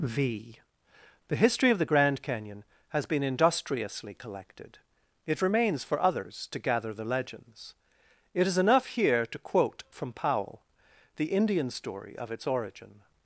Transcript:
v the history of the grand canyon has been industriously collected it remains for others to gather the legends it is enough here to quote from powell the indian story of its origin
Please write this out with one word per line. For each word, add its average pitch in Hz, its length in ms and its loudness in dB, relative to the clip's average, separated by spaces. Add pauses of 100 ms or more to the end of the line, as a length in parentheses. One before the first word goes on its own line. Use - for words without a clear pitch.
v 117 560 -2 (680)
the - 80 0
history 233 340 4
of 226 80 4
the 170 80 2
grand 143 380 4
canyon 107 400 -8 (260)
has 147 160 -2
been 147 160 0
industriously 131 960 0
collected - 640 -14 (480)
it 156 160 -2
remains 202 400 0
for - 180 -2
others 139 480 -2
to - 80 -8
gather 113 340 0
the 107 140 -8
legends 117 720 -6 (580)
it 180 140 2
is 180 100 0
enough 220 300 6
here 123 400 2
to - 100 -12
quote - 540 0
from 131 200 -8
powell 117 520 -2 (540)
the 156 80 0
indian 190 440 2
story 101 480 -10
of 113 140 -8
its 113 160 -6
origin 104 540 -4 (240)